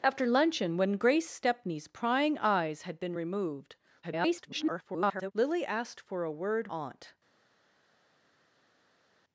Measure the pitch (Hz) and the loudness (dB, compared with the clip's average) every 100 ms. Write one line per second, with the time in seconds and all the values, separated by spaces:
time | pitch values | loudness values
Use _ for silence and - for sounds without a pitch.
0 | 269 262 247 254 320 - 175 170 190 202 | 0 2 2 4 4 2 0 2 2 4
1 | 240 311 311 - 240 240 180 151 - - | 4 4 0 -2 -2 0 -4 -6 -8 -4
2 | 233 254 302 294 214 196 160 156 185 160 | 0 2 2 2 4 4 2 -4 -8 -6
3 | 180 170 165 202 180 139 139 - _ _ | -4 -2 -2 -2 -2 -4 -12 -20 _ _
4 | 170 - 320 339 - 311 311 - _ 180 | -6 0 0 0 -6 -4 -2 -2 _ 0
5 | 202 190 190 208 269 349 285 214 240 - | 0 0 -4 0 0 0 -2 -4 -6 -12
6 | - 185 165 151 190 220 208 165 139 - | -10 -4 -4 -4 -2 -2 -4 -8 -8 -12
7 | - _ _ _ _ _ _ _ _ _ | -20 _ _ _ _ _ _ _ _ _
8 | _ _ _ _ _ _ _ _ _ _ | _ _ _ _ _ _ _ _ _ _
9 | _ _ _ | _ _ _